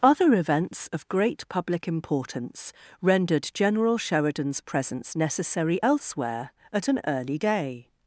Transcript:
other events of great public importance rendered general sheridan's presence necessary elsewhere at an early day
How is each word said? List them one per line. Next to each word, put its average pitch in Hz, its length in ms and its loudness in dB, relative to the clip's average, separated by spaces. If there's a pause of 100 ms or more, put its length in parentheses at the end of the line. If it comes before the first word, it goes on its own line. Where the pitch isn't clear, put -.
other 285 300 8
events 165 540 0
of - 220 -8
great 202 380 0
public 175 400 -4
importance 139 840 -4 (300)
rendered 180 500 2
general 220 460 2
sheridan's 147 600 0
presence - 560 -6
necessary 160 680 0
elsewhere 131 680 -2 (200)
at 208 160 -2
an 277 180 0
early 139 320 -2
day 156 520 -2 (180)